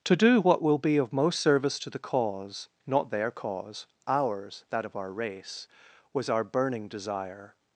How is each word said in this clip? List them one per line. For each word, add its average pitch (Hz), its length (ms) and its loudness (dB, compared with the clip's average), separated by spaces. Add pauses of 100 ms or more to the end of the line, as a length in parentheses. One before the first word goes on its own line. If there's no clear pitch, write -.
To 185 100 6
do 220 260 6
what 175 200 4
will 151 160 4
be 147 200 2
of 127 160 0
most 147 260 0
service 143 400 2
to - 100 -10
the - 100 -10
cause 101 680 -4 (200)
not 135 240 0
their 110 200 -2
cause 104 540 -8 (220)
ours 110 640 -2
that 113 140 -2
of 104 100 -12
our 95 160 -6
race, 98 560 -8 (460)
was 127 160 -4
our 113 140 2
burning 123 440 -2
desire." 101 680 -8 (200)